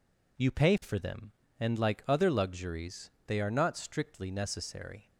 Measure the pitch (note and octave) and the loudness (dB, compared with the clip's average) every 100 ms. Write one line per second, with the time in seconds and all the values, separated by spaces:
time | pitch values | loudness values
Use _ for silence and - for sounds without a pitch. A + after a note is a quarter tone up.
0 | _ _ _ - B2+ - D#3 G3+ - G2+ | _ _ _ 2 2 6 4 4 0 -4
1 | F#2+ F#2+ G#2 _ _ _ A2+ A2+ A2 G#2 | -4 -8 -14 _ _ _ 0 2 2 0
2 | - D3 F#3+ B2 F#2+ F2+ F#2 E2 F2 - | 0 4 4 4 0 -2 -6 -4 -6 -10
3 | - _ - G#2+ G2+ A#2+ E3 - - - | -18 _ -4 0 0 2 0 -2 -6 -6
4 | D3 - F#2+ G2 G2+ - - F#2+ F2+ F#2+ | -6 -6 -6 -4 -4 -6 -8 -10 -12 -14
5 | _ | _